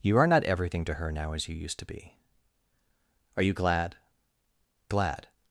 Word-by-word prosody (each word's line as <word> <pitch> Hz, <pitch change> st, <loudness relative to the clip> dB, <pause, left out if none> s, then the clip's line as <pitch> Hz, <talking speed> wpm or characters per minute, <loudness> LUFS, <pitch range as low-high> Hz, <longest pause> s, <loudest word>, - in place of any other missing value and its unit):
You 100 Hz, +3 st, +4 dB
are 130 Hz, -, +9 dB
not 165 Hz, -3 st, +7 dB
everything 90 Hz, -2 st, -1 dB
to 80 Hz, -, -3 dB
her 80 Hz, 0 st, -5 dB
now 75 Hz, 0 st, -5 dB
as 80 Hz, -1 st, -3 dB
you 80 Hz, -, -8 dB
used 80 Hz, -, -7 dB
to -, -, -9 dB
be. -, -, -15 dB, 1.2 s
Are -, -, +4 dB
you 100 Hz, +1 st, +3 dB
glad, 85 Hz, -1 st, +1 dB, 0.9 s
glad?" -, -, -1 dB
85 Hz, 175 wpm, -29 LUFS, 80-95 Hz, 1.2 s, are